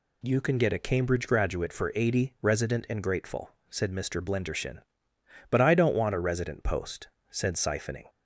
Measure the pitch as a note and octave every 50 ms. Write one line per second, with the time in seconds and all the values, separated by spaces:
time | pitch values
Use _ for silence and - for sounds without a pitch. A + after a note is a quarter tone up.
0 | _ _ _ _ - B2+ C3 C3+ - - C3+ B2 A#2 G#2+ G#2 - - - C3 B2+
1 | B2+ B2 B2+ B2 - - A#2+ A2 G2+ F2+ F#2 F2 E2+ E2 - - F#2+ E2 - G#2+
2 | A#2 A#2 B2 B2 B2+ C3 _ _ - G#2+ A2 A2 A#2 A2 A#2+ A#2 A2 - A2+ G#2+
3 | F#2+ F#2+ F#2 E2+ - - - - - - _ _ _ _ - - A2 F#2+ F#2+ F#2+
4 | F2+ - - F2 F2 F#2 G2 F#2+ F2+ E2 D#2+ - - C2+ - - _ _ _ _
5 | _ _ _ _ _ _ - - - _ - A#2 B2 D#3 F3 E3+ E3+ D3+ - G#2+
6 | A2+ G#2+ G2 F2 F2 F2 F2 F2 F2 - - - _ - - - - - - -
7 | - _ _ _ _ _ - - - G2 E2 - - E2+ D2 D2 - - C#2 -
8 | - - _ _ _